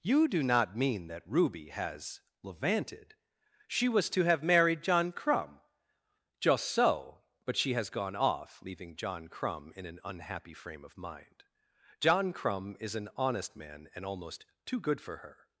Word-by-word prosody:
"You 285 - +5
do 175 - +1
not 120 -6 +3
mean 115 -8 0
that 85 +1 -11
Ruby 90 - +1
has - - -6 0.2
levanted? 175 - -3 0.5
She 245 - +2
was 215 -7 +3
to 185 - +2
have 170 -3 +4
married 170 -1 +6
John 175 0 +3
Crumb." 295 +11 -1 0.8
"Just - - +3
so, - - +2 0.2
but - - -3
she 135 - +2
has 115 -5 -2
gone 95 -1 -4
off, - - -1
leaving 90 -3 -11
John 85 0 -6
Crumb 80 -1 -6
in 95 -1 -11
an 85 0 -12
unhappy 90 -4 -9
frame - - -13
of - - -19
mind. - - -13 0.6
John 180 +4 +4
Crumb 100 - -4
is 110 -1 -6
an 105 -1 -6
honest 130 -1 -1
man 75 0 -15
and 90 - -10
almost 95 -4 -8 0.2
too 250 - -3
good 150 - -1
for - - -10
her." - - -19
115 Hz, 165 wpm, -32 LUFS, -, 0.8 s, married